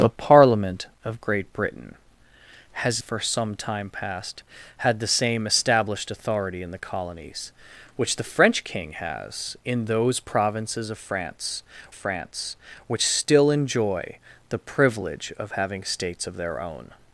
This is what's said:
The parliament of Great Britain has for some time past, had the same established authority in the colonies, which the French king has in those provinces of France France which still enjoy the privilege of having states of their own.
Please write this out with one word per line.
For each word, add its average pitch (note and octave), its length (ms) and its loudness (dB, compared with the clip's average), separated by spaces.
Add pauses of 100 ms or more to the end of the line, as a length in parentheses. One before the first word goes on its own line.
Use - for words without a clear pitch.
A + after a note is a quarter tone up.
The A2+ 80 6
parliament A2 760 6 (180)
of A#2 160 -8
Great G2+ 320 -2
Britain A#1+ 400 -6 (760)
has A#2 320 -2
for A2 160 -6
some A2 340 -2
time G2+ 380 -6
past, - 520 -10 (340)
had A#2 200 2
the A2+ 80 -4
same A#2 400 0
established G#2+ 640 2
authority G2 520 -4
in F2 80 -8
the F2 80 -10
colonies, F2 760 -8 (440)
which - 200 0
the A#2 80 -6
French G#3+ 400 4
king D#2+ 340 -8
has A#1+ 560 -8 (120)
in B2 180 -2
those A2+ 360 0
provinces A2 680 -2
of G#2+ 80 -8
France - 680 -8 (260)
France - 680 -8 (300)
which A2+ 180 0
still D3 440 6
enjoy A#2+ 520 0 (480)
the A#2 80 -2
privilege A2 800 0
of G#2+ 140 -6
having G2 300 -4
states - 440 -6
of F#2 100 -10
their E2+ 240 -4
own. D2+ 280 -10 (240)